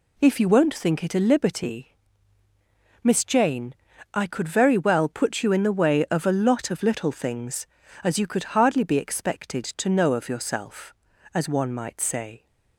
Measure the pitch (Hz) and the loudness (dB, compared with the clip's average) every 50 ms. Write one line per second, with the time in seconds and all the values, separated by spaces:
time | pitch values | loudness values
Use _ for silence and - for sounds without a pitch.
0 | _ _ _ _ 294 277 - - 214 185 202 240 330 320 - - - 175 160 151 | _ _ _ _ 4 4 4 4 2 4 6 6 4 4 0 -2 0 0 0 0
1 | - 165 - 190 190 220 269 - - 190 - - 180 120 113 117 135 _ _ _ | -2 -2 -2 0 4 4 4 4 2 0 -2 -2 -8 -8 -8 -10 -14 _ _ _
2 | _ _ _ _ _ _ _ _ _ _ _ _ _ _ _ _ _ _ _ _ | _ _ _ _ _ _ _ _ _ _ _ _ _ _ _ _ _ _ _ _
3 | - 233 233 - - - - 254 220 165 135 123 120 123 131 _ _ _ _ - | 2 2 2 2 0 0 2 2 2 2 0 -4 -8 -8 -12 _ _ _ _ -20
4 | - _ - 208 202 185 - - 190 156 165 214 247 285 262 196 151 208 185 160 | -20 _ -4 -4 -4 -4 -4 -6 -6 0 2 4 4 4 4 2 2 2 2 2
5 | 160 151 _ - 285 277 - - - 214 190 190 196 214 202 190 175 151 147 147 | 2 0 _ -2 -2 -2 0 -2 0 0 2 2 2 0 0 2 2 2 4 2
6 | 147 _ 127 156 - 196 190 190 208 240 254 233 - - 185 - - 220 220 - | 2 _ -2 -2 0 0 0 2 2 2 0 0 -2 -8 -6 -2 -2 -2 -2 0
7 | - 151 127 - - 127 120 120 120 120 - - - _ _ _ _ - - - | -4 -6 -4 -4 -6 -6 -6 -6 -8 -8 -10 -10 -12 _ _ _ _ -20 -20 -4
8 | - 180 160 202 208 - - 196 - - - 220 233 269 - 269 208 - 151 139 | -4 -2 -2 -2 -4 -2 -4 -6 -6 -2 2 4 4 4 4 0 0 0 0 -2
9 | - - - - _ - - - - - - 131 113 - - - - 190 190 190 | -2 -4 -10 -6 _ -6 -6 -6 -10 -8 -8 -8 -8 -8 -10 -6 -2 0 2 2
10 | 180 151 127 120 - - 127 117 - - - 110 101 - - - - - _ _ | 2 2 2 0 -4 -6 -8 -8 -6 -6 -6 -6 -8 -10 -18 -20 -20 -20 _ _
11 | _ _ _ _ _ - _ 185 147 - 143 139 135 127 123 123 113 113 - - | _ _ _ _ _ -6 _ -4 -2 0 -2 -2 -2 -2 -6 -8 -8 -10 -8 -6
12 | - - - 120 113 107 110 - _ _ _ _ _ _ _ | -6 -6 -4 -6 -10 -10 -16 -20 _ _ _ _ _ _ _